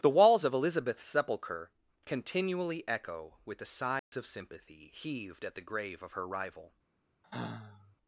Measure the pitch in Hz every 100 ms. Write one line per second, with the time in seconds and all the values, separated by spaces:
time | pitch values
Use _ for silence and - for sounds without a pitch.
0 | 147 147 214 226 151 131 156 165 123 110
1 | - 147 143 107 - 85 82 _ _ _
2 | - 135 - 185 190 180 175 165 - 113
3 | - 82 80 - - 101 104 - 127 135
4 | _ 131 - - 92 80 - 78 78 -
5 | 156 135 98 82 98 95 87 107 101 85
6 | 92 - 92 95 95 80 82 _ _ _
7 | _ _ _ 123 113 113 107 101 101 _